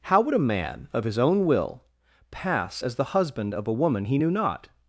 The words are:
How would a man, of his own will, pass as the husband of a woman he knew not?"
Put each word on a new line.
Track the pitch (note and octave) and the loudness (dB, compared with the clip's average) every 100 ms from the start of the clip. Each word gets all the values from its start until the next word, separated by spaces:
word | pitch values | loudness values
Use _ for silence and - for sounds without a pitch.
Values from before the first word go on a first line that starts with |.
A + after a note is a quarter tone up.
How | - F#3+ | 4 2
would | B3+ | 4
a | C4+ | 2
man, | C3 G2+ D#2 - C2 | 2 0 -2 -8 -6
of | A#2 | -4
his | A2+ G#2+ | -2 2
own | C3+ G3+ | 2 4
will, | F3+ A#2 D2 - _ _ _ _ _ | 4 2 0 -8 _ _ _ _ _
pass | - F#3+ C#3+ F#2 - | -8 -2 -2 -4 -6
as | B2+ A#2 | -6 -4
the | C3+ | -2
husband | F#3+ E3 B2 G#2 | 0 0 -2 -4
of | G2+ G#2+ | -2 -2
a | |
woman | A2+ E3 G#2+ | 0 0 0
he | G2+ C#3 | 0 0
knew | D#3+ | 2
not?" | G3 F3+ D#2+ - _ | 0 -2 -4 -14 _